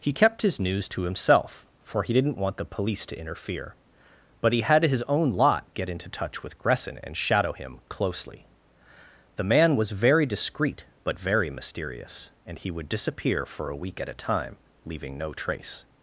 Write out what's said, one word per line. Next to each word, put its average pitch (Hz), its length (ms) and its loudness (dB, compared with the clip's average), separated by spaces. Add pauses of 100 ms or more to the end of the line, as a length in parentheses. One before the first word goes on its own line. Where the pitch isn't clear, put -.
He 143 120 0
kept 220 280 4
his 190 180 2
news 95 300 0
to - 140 -4
himself, - 640 2 (160)
for - 180 -4
he - 100 -4
didn't 131 280 2
want 95 180 -2
the 95 80 -4
police 104 400 -2
to - 140 -10
interfere, 82 560 -8 (680)
but 113 100 6
he 117 100 2
had 156 200 4
his 135 220 2
own 143 300 2
lot 107 420 2
get 92 160 -4
into 87 180 -8
touch - 320 -6
with - 160 -12
Gresson 87 460 0
and 76 120 -10
shadow 98 380 2
him 65 380 -10
closely. - 580 -4 (880)
The 98 80 -4
man 143 320 6
was 110 160 2
very 127 340 6
discreet 120 600 -2 (180)
but 80 160 -2
very 92 300 2
mysterious, 65 800 -6 (140)
and 90 120 -10
he - 140 -6
would 82 160 -6
disappear 104 580 0
for 76 240 -8
a 73 60 -4
week 90 240 -8
at - 80 -4
a - 60 -8
time, 76 420 -2 (300)
leaving 73 320 -8
no 78 160 -4
trace. - 520 -6 (180)